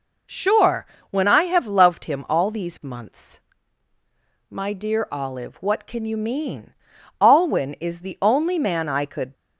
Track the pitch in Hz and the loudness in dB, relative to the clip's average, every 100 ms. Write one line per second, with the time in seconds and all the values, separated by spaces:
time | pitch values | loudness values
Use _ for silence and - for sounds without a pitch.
0 | _ _ _ - 370 440 160 117 - _ | _ _ _ -4 2 4 4 0 -10 _
1 | _ 196 196 254 359 349 233 202 180 170 | _ -2 2 2 2 0 0 4 4 4
2 | - 139 - 165 196 214 175 - 139 123 | -8 -8 -2 0 0 -2 -6 -8 -8 -10
3 | 113 - - - _ _ _ _ _ _ | -12 -16 -16 -16 _ _ _ _ _ _
4 | _ _ _ _ _ 196 196 196 214 220 | _ _ _ _ _ -8 -6 -4 -2 -2
5 | - 143 135 131 120 - 196 214 - 233 | -2 -4 -6 -6 -10 -6 -4 -4 -4 -6
6 | 220 220 220 277 302 131 - _ _ _ | -4 -4 -2 -4 -4 -8 -12 _ _ _
7 | - _ 214 294 349 190 135 - 170 170 | -20 _ 6 6 4 0 -2 -4 -6 -6
8 | 185 - 208 269 330 359 226 170 156 139 | -10 0 2 2 0 0 0 -2 -2 -2
9 | 143 - 131 _ _ | -4 -6 -6 _ _